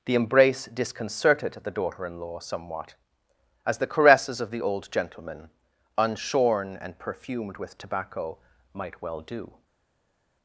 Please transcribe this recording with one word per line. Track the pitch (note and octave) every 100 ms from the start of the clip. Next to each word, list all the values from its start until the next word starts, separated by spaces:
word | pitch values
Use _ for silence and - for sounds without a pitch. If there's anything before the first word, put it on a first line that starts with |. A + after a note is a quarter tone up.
The | -
embrace | A#2+ A2+ C3 C3+ C3
disconcerted | - A#2 A#2+ - G#2+ - D#3 C#3+ A#2+
the | G#2+ G#2
daughter | F#2 F2+ - F2
in | E2+
law | E2+ E2+
somewhat, | - F2 E2+ D#2+ D#2+ _ _ _ _ _ _ _ -
as | A#2
the |
caresses | C3 - D3 C3 - A#2+
of | G#2+
the | A#2
old | F#2+ G2 -
gentleman, | - F2 - E2+ D#2+ D#2+ _ _ _ _ -
unshorn | A2+ G#2+ - C#3+ A#2+ G#2 G2 F#2+
and | F#2 F2
perfumed | - F#2+ - A#2+ G#2 F2+
with | F2+ -
tobacco, | - G2 F#2+ G2 E2 - _ _ _
might | F#2+ F#2 -
well | E2+ D#2+
do. | D#2 A#2 E2+ - _ _ _ _ _ _ _ _